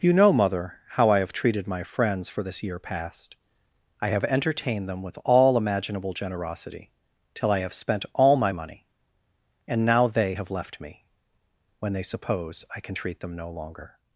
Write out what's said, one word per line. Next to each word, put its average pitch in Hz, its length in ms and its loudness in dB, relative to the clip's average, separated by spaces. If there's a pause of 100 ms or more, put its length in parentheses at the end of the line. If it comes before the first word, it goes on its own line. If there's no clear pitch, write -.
You 175 100 4
know, 196 200 6
mother, 95 460 0 (140)
how 113 180 6
I 101 80 6
have 95 120 -2
treated 104 360 0
my 90 160 -4
friends 98 440 -2
for - 140 -4
this 92 220 -6
year 90 160 -6
past; - 560 -10 (640)
I 107 60 -2
have 101 160 0
entertained 131 640 -2
them 92 140 -6
with 92 200 -10
all 131 320 6
imaginable 101 580 0
generosity, 85 800 -6 (440)
till 107 160 2
I 98 80 4
have 92 120 -4
spent - 340 2 (100)
all 135 200 8
my 113 160 2
money, 80 360 -10 (840)
and 113 160 0
now 117 240 4
they 104 280 0
have 98 160 -8
left 92 280 -8
me, 78 260 -16 (760)
when 101 100 -4
they 98 120 -4
suppose 87 680 -4
I 101 60 -12
can 98 160 -10
treat 90 280 -8
them 87 140 -10
no 85 140 -10
longer. 80 480 -12 (180)